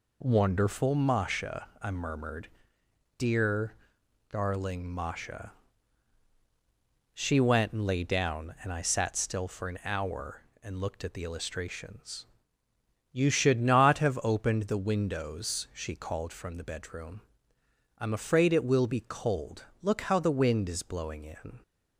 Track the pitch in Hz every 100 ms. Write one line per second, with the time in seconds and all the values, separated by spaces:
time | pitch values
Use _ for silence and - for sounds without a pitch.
0 | _ _ 135 110 98 92 101 - 135 143
1 | 139 120 92 - - 50 - _ 104 90
2 | 82 78 78 78 - _ _ _ _ _
3 | _ _ 120 117 107 104 110 - _ _
4 | _ _ _ 104 101 98 95 90 90 87
5 | 85 - - - - - _ _ _ _
6 | _ _ _ _ _ _ _ _ _ _
7 | _ - - 139 123 117 107 110 101 90
8 | 87 92 87 78 80 - 98 85 82 -
9 | 87 - - 98 92 - 92 90 - 101
10 | 98 69 69 - _ _ 107 92 98 -
11 | 87 - 85 82 - - 87 - - 107
12 | - - - _ _ _ _ _ _ _
13 | _ 127 139 - 143 120 123 127 139 147
14 | 151 127 113 110 120 110 104 104 98 104
15 | 104 82 76 78 113 - - - - 82
16 | - 82 82 - 92 85 85 80 - 82
17 | 80 104 _ _ _ _ _ _ _ _
18 | 113 107 - 165 170 160 123 131 123 120
19 | - - 120 90 - - - _ 185 214
20 | - 190 165 135 131 113 90 85 - 87
21 | 80 78 76 - - 123 _ _ _